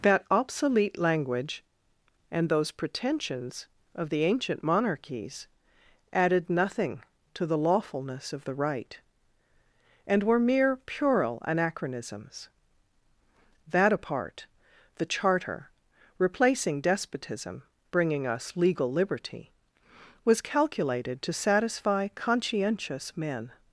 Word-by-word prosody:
That 200 -2 +6
obsolete 235 -4 +2
language 150 -5 0 0.7
and 165 0 0
those 155 -1 +2
pretensions 160 - -4 0.3
of 170 -2 -5
the 155 -1 0
ancient 220 +10 +1
monarchies - - -1 0.6
added 180 -1 +3
nothing 180 +2 0 0.3
to 180 - -2
the 160 -1 +1
lawfulness 150 -6 -1
of 145 -1 -8
the 135 - -5
right 140 -4 -3 1.1
and 200 +1 +4
were 230 +2 +5
mere 265 +2 +4
puerile 255 - 0
anachronisms. 150 -10 -4 1.2
That 185 +6 +5
apart, - - -5 0.5
the - - -2
Charter, 185 -3 0 0.5
replacing 185 - +3
despotism, 185 +6 -3 0.3
bringing 160 -6 +1
us 125 +1 -4
legal 175 -7 +2
liberty, 185 +8 -3 0.7
was 225 0 +6
calculated 130 - -1
to 175 - -2
satisfy 205 0 +2
conscientious 210 - -1
men. 130 -7 -6
175 Hz, 100 wpm, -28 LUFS, 145-210 Hz, 1.2 s, That